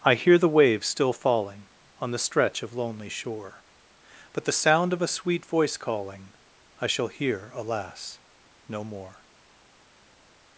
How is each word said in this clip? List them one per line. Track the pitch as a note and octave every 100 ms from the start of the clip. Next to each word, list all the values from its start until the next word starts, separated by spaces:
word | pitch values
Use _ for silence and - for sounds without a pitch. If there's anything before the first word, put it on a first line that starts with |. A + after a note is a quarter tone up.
I | C#3+
hear | A#2+ F3+ F3
the | E3+
waves | D#3 C#3 G#2+ -
still | - C3
falling | A#2+ C3+ A#2 G2+ G#2 G2+ - _ -
On | B2
the | A#2+
stretch | - D#3 A#2+ -
of | A2+
lonely | A#2+ A#2+ G#2+ G#2
shore, | - B2+ A2 G2 - _ _ _ _ - - -
But | -
the | - -
sound | D#3+ D#3+ F3+
of | F3
a | F3
sweet | - F3+ F3
voice | - D#3+ D3+ -
calling | - G#2+ G2 G2 G2 - _ _ _ -
I | A#2+
shall | - A#2
hear, | - C#3 G2+ G#2+
alas! | B2+ A2 A2 F2+ - - - _ _ _ _ -
no | G#2+
more. | G#2+ G2+ F#2+ - _ _ _ _ _ _ _ _ _ _ _ _ _